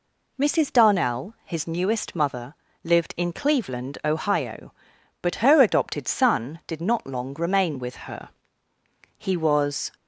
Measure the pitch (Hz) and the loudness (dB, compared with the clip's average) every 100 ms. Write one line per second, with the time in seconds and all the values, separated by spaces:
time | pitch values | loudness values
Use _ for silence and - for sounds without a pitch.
0 | _ _ _ - 294 - 294 254 220 196 | _ _ _ -2 0 2 2 6 6 4
1 | 127 120 175 - - 165 165 165 185 220 | 0 -2 -6 -14 -6 -6 -4 -2 0 -2
2 | - 170 143 123 123 _ _ _ 165 170 | -4 -2 0 -2 -10 _ _ _ 2 2
3 | 165 - 175 - 285 294 190 123 131 143 | 2 -4 -4 -2 0 2 0 -6 -6 -4
4 | 151 160 - 180 120 - - _ _ _ | -2 -2 0 0 -2 -8 -14 _ _ _
5 | _ _ 175 - 240 311 226 156 - 147 | _ _ -6 2 4 6 6 4 0 -6
6 | 135 - 254 139 120 160 - 156 175 240 | -6 0 2 2 -4 -10 -8 -4 -2 -2
7 | - 131 131 139 170 196 180 139 123 - | -2 -6 -6 -4 0 0 0 -2 -6 -8
8 | - 113 - _ _ _ _ _ _ _ | -12 -12 -12 _ _ _ _ _ _ _
9 | _ _ - 180 160 147 147 143 - _ | _ _ -2 0 2 2 0 -4 -10 _